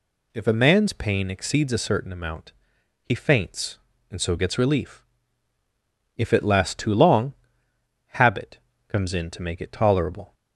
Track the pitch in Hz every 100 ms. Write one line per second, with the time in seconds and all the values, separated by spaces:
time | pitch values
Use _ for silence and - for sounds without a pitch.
0 | _ _ _ 113 110 113 131 196 208 -
1 | 107 98 92 95 - 147 143 113 - 101
2 | 98 90 82 82 - _ _ _ _ _
3 | _ 120 - 131 82 - - - _ _
4 | _ 87 - 85 92 - 127 147 - -
5 | _ _ _ _ _ _ _ _ _ _
6 | _ - 110 113 104 98 92 - - 104
7 | 170 117 131 - _ _ _ _ _ _
8 | _ - 123 98 - - _ _ _ 104
9 | 92 90 82 - 87 82 92 - 107 95
10 | 82 85 - _ _